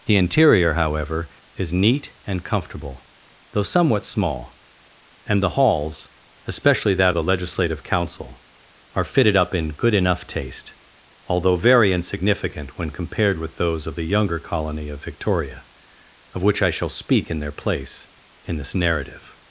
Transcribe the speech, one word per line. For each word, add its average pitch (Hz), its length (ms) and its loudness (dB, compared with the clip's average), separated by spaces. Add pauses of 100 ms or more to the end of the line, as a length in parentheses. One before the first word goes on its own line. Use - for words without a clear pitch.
The 104 120 4
interior, 92 560 4
however, 78 560 -2 (260)
is 87 180 -4
neat 110 400 0 (120)
and 92 180 -4
comfortable, 73 600 -6 (480)
though 107 100 0
somewhat 123 440 0
small, 71 540 -4 (680)
and 101 160 2
the 90 120 0
halls, 82 540 0 (380)
especially 110 480 2
that 90 200 4
the 82 80 0
Legislative 87 600 -2
Council, - 580 -4 (540)
are 92 100 2
fitted 110 300 4
up 92 200 4
in 80 180 -2
good 113 220 0
enough 90 320 2
taste, - 480 -8 (520)
although 90 300 2
very 110 360 4
insignificant 87 840 -2
when 80 140 -4
compared 92 480 -2
with 80 180 -8
those 82 300 -2
of 76 100 -6
the 82 80 -6
younger 90 360 0
colony 78 500 -6
of 73 160 -10
Victoria, 76 580 -4 (720)
of 90 100 -4
which 101 180 2
I 92 100 4
shall 82 180 -4
speak - 420 0
in 80 80 -2
their 73 140 -6
place - 540 -4 (360)
in 85 140 -6
this - 180 -8
narrative. 82 640 -2 (140)